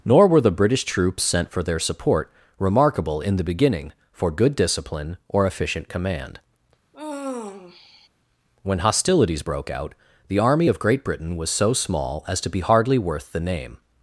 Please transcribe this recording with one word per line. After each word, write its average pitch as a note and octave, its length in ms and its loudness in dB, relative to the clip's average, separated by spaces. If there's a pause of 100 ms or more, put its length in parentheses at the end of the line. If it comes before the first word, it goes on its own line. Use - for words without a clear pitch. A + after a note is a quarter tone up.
Nor D3+ 240 8
were E3 140 6
the A2 100 4
British G#2 320 2
troops F#2 400 0
sent F2 280 -2
for F2+ 120 -4
their D#2+ 160 -2
support F2 520 -2 (280)
remarkable F#2+ 640 2
in G2 160 0
the F#2 60 0
beginning F2 500 0 (180)
for F2 200 -2
good B2 240 0
discipline E2 640 -4 (100)
or G2 200 2
efficient - 420 -6
command. - 500 -6 (2250)
When F#2+ 180 -2
hostilities G#2+ 600 2
broke C#2+ 320 -6
out, C2 240 -8 (340)
the G2 100 0
army C3+ 300 4
of A2+ 120 2
Great A#2+ 260 0
Britain E2 320 -6
was D#2+ 140 -4
so G#2 220 0
small D2+ 560 -4
as F#2 140 -4
to - 80 -4
be F#2+ 100 -4
hardly A2+ 380 2
worth E2 340 -6
the E2 80 -4
name. E2 380 -6 (240)